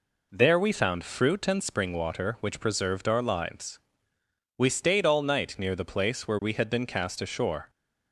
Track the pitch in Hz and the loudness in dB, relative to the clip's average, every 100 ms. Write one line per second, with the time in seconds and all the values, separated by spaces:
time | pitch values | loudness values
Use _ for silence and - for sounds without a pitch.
0 | _ _ _ 95 131 175 214 - 98 87 | _ _ _ 4 6 6 2 2 2 2
1 | - - 127 202 - 190 - - 92 85 | -6 0 2 2 0 -2 -2 -2 -2 -2
2 | 82 82 95 113 104 - 113 104 95 95 | -4 -2 -4 -4 -6 -2 -2 0 -2 0
3 | 107 117 120 90 82 - - - _ _ | 0 0 0 -2 -4 -8 -14 -16 _ _
4 | _ _ _ _ _ - 127 - 165 202 | _ _ _ _ _ 0 0 2 2 2
5 | 170 151 143 139 87 - 95 92 90 101 | 4 2 2 0 -2 -4 -2 -2 -2 0
6 | 101 - - 104 104 110 110 120 123 101 | 0 -2 -2 -2 0 -2 0 -2 -2 -2
7 | 90 - 95 - 117 76 - _ _ _ | -4 -6 -8 -4 -2 -4 -8 _ _ _
8 | _ | _